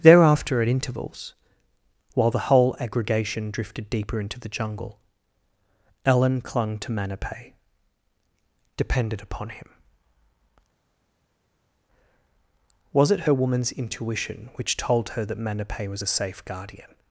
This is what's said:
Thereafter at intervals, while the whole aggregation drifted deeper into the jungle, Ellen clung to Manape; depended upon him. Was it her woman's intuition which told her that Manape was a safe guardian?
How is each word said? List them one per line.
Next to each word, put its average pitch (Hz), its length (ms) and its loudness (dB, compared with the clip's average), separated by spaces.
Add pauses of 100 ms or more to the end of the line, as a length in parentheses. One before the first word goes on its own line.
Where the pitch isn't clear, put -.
Thereafter 156 600 8
at 113 40 2
intervals, - 680 -6 (800)
while 117 160 4
the 113 160 -2
whole 127 320 6
aggregation 110 720 -2
drifted 104 360 -8
deeper 110 320 -4
into 104 200 -8
the 113 100 -12
jungle, 107 480 -8 (1080)
Ellen 131 360 4
clung 110 380 -4
to - 120 -8
Manape; 98 640 -6 (1200)
depended 110 440 -2
upon - 280 -8
him. - 200 -16 (3250)
Was 143 180 6
it 185 200 2
her 147 60 4
woman's 127 380 0
intuition 113 840 -8
which - 200 -4
told 120 340 0
her 110 140 -6
that 107 140 -6
Manape 104 500 -6
was 98 140 -8
a 101 60 -6
safe - 400 -6
guardian? 98 500 -12 (140)